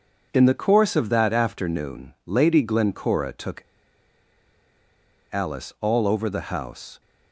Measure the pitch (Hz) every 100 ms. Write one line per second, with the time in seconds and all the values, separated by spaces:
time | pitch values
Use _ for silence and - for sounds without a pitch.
0 | _ _ _ 127 127 131 - 208 214 156
1 | 107 113 110 117 113 - 87 82 73 62
2 | 67 _ - 107 160 156 110 113 107 98
3 | 123 92 67 - - - _ _ _ _
4 | _ _ _ _ _ _ _ _ _ _
5 | _ _ _ 98 87 67 - _ 107 120
6 | 104 104 107 92 - 82 64 57 - -
7 | _ _ _